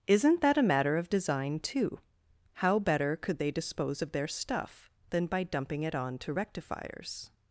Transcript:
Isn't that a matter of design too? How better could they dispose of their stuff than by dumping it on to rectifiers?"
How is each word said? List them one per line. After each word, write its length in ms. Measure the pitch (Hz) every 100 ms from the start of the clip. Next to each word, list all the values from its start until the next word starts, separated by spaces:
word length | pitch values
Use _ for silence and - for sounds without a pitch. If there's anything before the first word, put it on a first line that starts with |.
| -
Isn't 340 | 208 285 339
that 160 | 285 285
a 60 |
matter 340 | 226 139 139 160
of 120 | 175
design 500 | 196 - 139 139 156
too? 400 | - 269 220 - _ _ _ _ _
How 260 | - 185 208
better 360 | 202 147 143
could 220 | 156 - 160
they 140 | 147
dispose 500 | 151 - - 135 143
of 100 | 147
their 160 | 143 147
stuff 640 | - - 254 - - - _ -
than 180 | 175 175
by 160 | 185
dumping 400 | 180 147 139 147
it 120 | 156
on 220 | 147 127 127
to 140 | -
rectifiers?" 1000 | 151 214 - - - - - - - - _ _